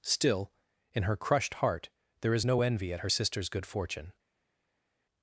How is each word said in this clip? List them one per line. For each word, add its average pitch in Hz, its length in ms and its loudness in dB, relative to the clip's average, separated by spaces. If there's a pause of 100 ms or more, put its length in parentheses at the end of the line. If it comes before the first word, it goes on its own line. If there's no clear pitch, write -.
Still, 101 500 2 (420)
in 110 100 2
her 104 120 2
crushed - 400 0
heart 95 340 -2 (320)
there 113 120 2
is 117 100 2
no 123 200 2
envy 104 320 0
at 87 80 -4
her 98 100 -4
sister's 101 400 -2
good 95 160 -4
fortune. 87 480 -8 (1080)